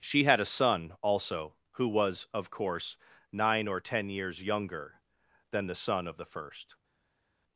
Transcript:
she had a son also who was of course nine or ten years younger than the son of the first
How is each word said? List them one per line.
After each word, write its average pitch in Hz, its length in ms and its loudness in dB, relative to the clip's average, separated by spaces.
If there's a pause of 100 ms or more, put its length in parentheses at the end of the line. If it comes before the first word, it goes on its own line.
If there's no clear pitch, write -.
she 143 220 4
had 135 160 8
a 104 60 2
son 92 580 2
also 92 540 -2 (160)
who 127 140 0
was 104 460 2
of 101 160 -4
course - 480 -4 (340)
nine 110 360 2
or 95 120 -2
ten 101 320 -2
years 95 320 -4
younger 92 600 -4 (500)
than 101 160 0
the 90 80 -4
son 92 320 -2
of 80 120 -8
the 82 80 -10
first - 520 -12 (800)